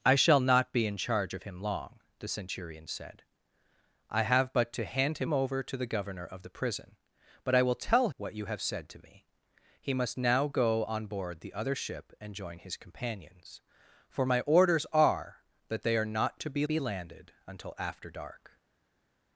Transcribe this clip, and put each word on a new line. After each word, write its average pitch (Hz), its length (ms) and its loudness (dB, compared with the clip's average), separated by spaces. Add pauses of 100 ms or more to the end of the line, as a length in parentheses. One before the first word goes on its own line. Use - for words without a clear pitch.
"I 131 120 8
shall 143 240 6
not 127 340 4
be 113 140 4
in 101 100 -2
charge 101 380 -2
of 92 80 -8
him 90 180 -8
long," 95 380 -4 (180)
the 107 100 -10
centurion 85 600 -8
said. - 340 -12 (880)
"I 110 140 0
have 127 280 2
but 120 220 2
to 113 120 -2
hand 135 340 -2
him 170 120 -2
over 135 300 0
to - 160 -6
the 123 80 -2
governor 98 400 -4
of 95 160 -12
the 92 80 -12
prison, - 460 -4 (480)
but 127 100 2
I 127 80 8
will 127 140 2
tell 247 400 4
what 98 180 -6
you 104 140 -6
have 107 160 -4
said 85 260 -6
to 82 140 -18
me. - 240 -20 (520)
He 139 140 -4
must 127 240 -2
now 127 300 2
go 113 380 2
on 110 200 -4
board 92 360 -6
the 98 120 -12
other 120 220 -2
ship - 440 -8
and 107 140 -12
join 90 240 -8
his 90 200 -10
companions, 90 840 -10 (480)
for 135 160 -2
my 123 160 2
orders 165 460 4
are 127 560 2 (240)
that 110 160 -4
they 117 140 2
are 110 80 2
not 110 340 -2
to - 100 -6
be 139 160 -2
be 151 140 0
landed 87 540 -6 (160)
until 92 320 -10
after 87 320 -6
dark." - 400 -12 (840)